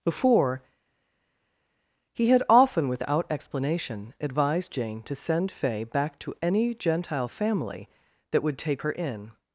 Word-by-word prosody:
Before, 165 Hz, -, +3 dB, 1.5 s
he 235 Hz, 0 st, +1 dB
had 255 Hz, 0 st, +7 dB
often, 230 Hz, -, +7 dB
without 145 Hz, +6 st, -1 dB
explanation, 135 Hz, -6 st, -4 dB
advised 150 Hz, +5 st, 0 dB
Jane 110 Hz, -3 st, -5 dB
to 140 Hz, -, -6 dB
send 165 Hz, +6 st, -1 dB
Fay 115 Hz, -9 st, -3 dB
back 140 Hz, +5 st, -3 dB
to -, -, -8 dB
any 215 Hz, +8 st, +1 dB
Gentile 160 Hz, -, -1 dB
family 210 Hz, -, -3 dB, 0.4 s
that -, -, +2 dB
would 150 Hz, -3 st, -1 dB
take 145 Hz, -3 st, -3 dB
her 150 Hz, -, -1 dB
in. 115 Hz, -10 st, -6 dB
150 Hz, 130 wpm, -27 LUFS, 130-180 Hz, 1.5 s, had